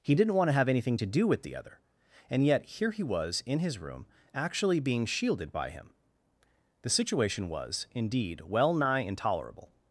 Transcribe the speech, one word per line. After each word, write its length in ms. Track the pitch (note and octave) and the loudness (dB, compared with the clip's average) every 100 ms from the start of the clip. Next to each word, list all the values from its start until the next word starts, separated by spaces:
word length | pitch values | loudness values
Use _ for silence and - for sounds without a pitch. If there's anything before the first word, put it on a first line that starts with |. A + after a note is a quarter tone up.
He 140 | - | 4
didn't 180 | C#3+ G#3+ | 4 4
want 140 | F#3+ E3+ | 4 4
to 40 | |
have 160 | C#3+ B2+ | 4 4
anything 280 | B2+ B2+ A#2 | 2 2 0
to 100 | G2+ | 0
do 200 | C3 A3 | 2 2
with 160 | C3+ | 2
the 140 | C#2+ B1+ | -2 -12
other 240 | - - _ _ _ - _ | -12 -20 _ _ _ -20 _
and 140 | C3 | 0
yet 200 | C#3+ C#3 | 4 2
here 260 | - - A3 | -2 -4 -4
he 120 | G#3+ | -2
was 400 | D3+ F2 D#2+ F#2 - | -2 -2 -2 -4 -2
in 120 | F3 | -2
his 200 | F3 A2 | -2 -4
room, 280 | D2 C2 - _ _ | -10 -12 -14 _ _
actually 460 | C3 D#3+ - G3+ E3+ | -6 -4 0 2 2
being 260 | C3+ A#2+ A2+ | 2 0 0
shielded 460 | - B3 A2+ D#2 | 0 0 -2 -2
by 180 | - C2 | -4 -6
him. 200 | - - _ _ _ _ _ _ _ _ _ | -8 -18 _ _ _ _ _ _ _ _ _
The 80 | A#2+ | -2
situation 580 | - A#3 E3+ G#2 - F#2 | 0 0 2 2 0 -4
was, 380 | D#2 B1 - - | -4 -6 -8 -6
indeed, 480 | B2 A2+ B2+ F#2+ E2+ | -4 0 0 -2 -6
well 340 | E2 G#2+ D3 | -2 2 2
nigh 260 | E3+ C3+ C3 | 2 0 0
intolerable. 720 | G2 G2 A2 F2 A#1 - - _ _ | -2 -2 -2 -2 -4 -14 -20 _ _